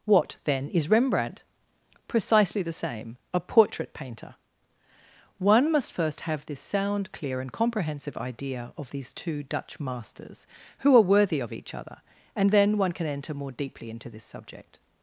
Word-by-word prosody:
What 205 -4 +4
then 140 -2 0
is 160 -2 0
Rembrandt? 240 +4 +2 0.6
Precisely 210 -4 +3
the 165 - -4
same, 115 -6 -6 0.2
a - - +4
portrait 215 +5 +3
painter! 120 -4 -11 1.0
One 215 +10 +5
must 295 -5 +1
first 160 -3 -2
have 155 -3 -4
this 145 -4 -8
sound, 200 -1 -2
clear 130 -3 -5
and 130 0 -7
comprehensive 170 -11 -2
idea 125 -1 -6
of 140 -4 -9
these 135 -2 -8
two 150 -4 -5
Dutch 140 - -6
masters, 125 -6 -8 0.3
who 280 -1 +5
are 200 -4 +8
worthy 195 -8 +4
of 120 - -6
each - - -9
other, - - -11 0.3
and 200 +1 +3
then 205 0 +5
one 190 -3 +1
can 170 -2 -4
enter 145 +1 -4
more 140 -1 -6
deeply 125 -3 -8
into 115 +1 -10
this 110 -1 -11
subject. - - -14
160 Hz, 165 wpm, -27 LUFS, 135-205 Hz, 1.0 s, are